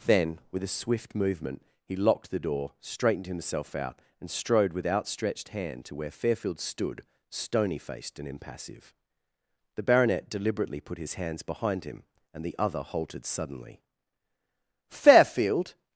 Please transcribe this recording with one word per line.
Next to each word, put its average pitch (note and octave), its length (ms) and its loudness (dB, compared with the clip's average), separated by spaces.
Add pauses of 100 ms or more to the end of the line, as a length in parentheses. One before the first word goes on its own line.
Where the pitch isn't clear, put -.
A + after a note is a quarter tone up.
Then, E2 340 2 (120)
with F#2 120 -4
a - 180 -8
swift A#2+ 320 -4
movement, F2 480 -2 (240)
he F#2+ 100 -4
locked G2+ 360 2
the F#2 80 -2
door, C#2+ 400 -4
straightened F#2 480 -2
himself E2 480 -6
out, C#2 260 -6 (180)
and F2 120 -12
strode G#2 420 2
with F2 120 -6
outstretched G2 640 -4
hand D#2 360 -8
to D2+ 100 -12
where D2+ 160 -6
Fairfield G#2+ 480 -2
stood, - 440 -6 (260)
stony G2+ 480 -2
faced - 400 -12
and C#2+ 100 -8
impassive. C#2 680 -14 (840)
The G#2 80 -4
baronet B2 460 4
deliberately G2+ 500 -2
put - 180 -10
his D#2+ 180 -10
hands E2 280 -6
behind F#2+ 400 -4
him, A#1 200 -12 (300)
and D#2+ 100 -10
the F2 140 -6
other D#2+ 240 0
halted D#2 440 -6
suddenly. B1+ 560 -8 (1080)
"Fairfield!" D#3 840 8 (200)